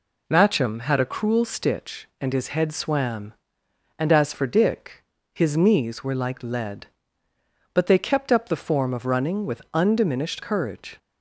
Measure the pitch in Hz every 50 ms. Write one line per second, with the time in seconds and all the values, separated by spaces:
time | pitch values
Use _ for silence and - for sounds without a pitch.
0 | _ _ _ _ _ _ 156 165 196 208 - - 135 113 107 113 120 135 147 131
1 | 131 - - - - 214 220 233 233 - - - - 147 107 - _ - - -
2 | - _ _ _ 143 131 131 131 123 - - 156 160 156 151 - - - 151 143
3 | 131 120 117 107 104 107 - _ _ _ _ _ _ _ _ _ _ _ _ -
4 | 160 151 160 151 147 - - - 139 123 - 214 226 143 87 - _ - - _
5 | _ _ _ _ _ _ _ - 170 151 147 160 175 214 220 156 117 113 117 -
6 | - 135 135 131 127 127 127 - - 117 123 123 113 104 101 104 - _ _ _
7 | _ _ _ _ _ _ _ _ _ _ _ _ _ _ _ 185 180 - 190 185
8 | - - 277 269 - - 254 226 - - 165 147 - - 160 139 131 127 127 120
9 | 123 127 127 127 131 156 190 208 208 160 117 - - _ - 160 180 202 226 220
10 | 220 170 131 127 147 165 - - - - 214 196 147 107 92 - - - - -
11 | _ _ _ _